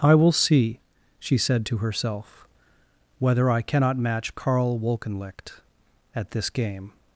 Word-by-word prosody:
"I 155 +1 +8
will 165 +2 +7
see," 135 -8 +3 0.4
she 135 - 0
said 115 0 +1
to 115 - -2
herself, 110 0 -5 0.7
"whether 125 0 +3
I 115 0 +1
cannot 130 0 +1
match 115 -2 -3
Karl 125 -2 0
Wolkenlicht 105 -4 -6 0.6
at 105 -3 -6
this 110 - -3
game." 100 -5 -6
120 Hz, 135 wpm, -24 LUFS, 110-130 Hz, 0.7 s, I